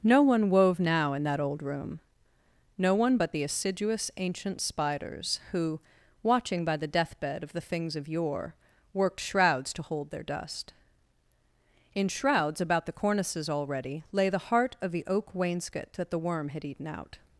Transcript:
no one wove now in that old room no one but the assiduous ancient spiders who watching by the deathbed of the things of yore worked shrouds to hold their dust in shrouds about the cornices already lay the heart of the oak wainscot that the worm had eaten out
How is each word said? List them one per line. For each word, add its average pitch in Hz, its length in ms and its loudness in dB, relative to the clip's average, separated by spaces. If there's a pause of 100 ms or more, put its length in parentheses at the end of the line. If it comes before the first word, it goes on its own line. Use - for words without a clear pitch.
no 247 200 8
one 226 260 6
wove 185 300 6
now 165 340 2
in 143 100 -2
that 143 160 0
old 143 220 -2
room 143 380 -8 (760)
no 185 180 4
one 240 240 4
but 170 160 0
the 151 120 -2
assiduous 196 720 -2
ancient 185 440 -4
spiders - 800 -4 (120)
who 160 280 -2 (420)
watching 220 420 0
by 160 140 0
the 151 80 -4
deathbed 151 560 -2
of 147 120 -12
the 170 80 -4
things 165 340 -4
of 147 120 -6
yore 160 460 -4 (400)
worked 190 260 0
shrouds 165 540 2
to - 80 -8
hold 147 300 -6
their - 100 -8
dust - 540 -8 (1200)
in 196 160 0
shrouds 170 500 2
about 170 260 0
the 165 60 -8
cornices 196 560 -2
already 143 640 -4
lay 190 160 4
the 185 240 -2
heart 240 300 4
of 185 100 -4
the 170 160 -4
oak 196 260 0
wainscot 175 600 -4
that 175 140 -6
the 170 80 -2
worm 160 320 -4
had 151 160 -8
eaten 143 200 -10
out - 300 -12 (240)